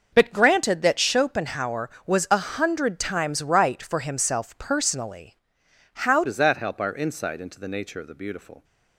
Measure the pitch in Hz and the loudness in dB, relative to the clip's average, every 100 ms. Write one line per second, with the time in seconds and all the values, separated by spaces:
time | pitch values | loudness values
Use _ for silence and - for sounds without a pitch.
0 | _ 233 233 190 247 370 240 170 175 - | _ 4 4 4 4 6 2 2 2 2
1 | - 247 285 214 156 151 127 117 117 - | 2 2 2 -2 -6 -4 -4 -4 -8 -12
2 | - 185 175 202 - - 330 320 269 175 | -2 0 2 0 0 0 0 2 -2 -2
3 | - 185 151 147 147 175 165 120 - 160 | -6 -2 -2 -4 2 4 4 0 -6 -6
4 | 135 139 - 123 - - - 285 - 135 | -4 -4 -2 -2 -4 -14 -4 -2 0 -2
5 | 113 90 80 _ _ _ _ _ _ - | -8 -12 -18 _ _ _ _ _ _ -6
6 | 240 277 330 104 151 - 107 - 101 135 | 2 2 2 2 2 4 -4 -2 -4 -2
7 | 156 - 87 80 90 - 98 98 98 92 | -6 -4 -8 -6 -12 -12 -8 -8 -8 -12
8 | 76 76 101 90 - - _ _ _ | -14 -10 -10 -10 -14 -20 _ _ _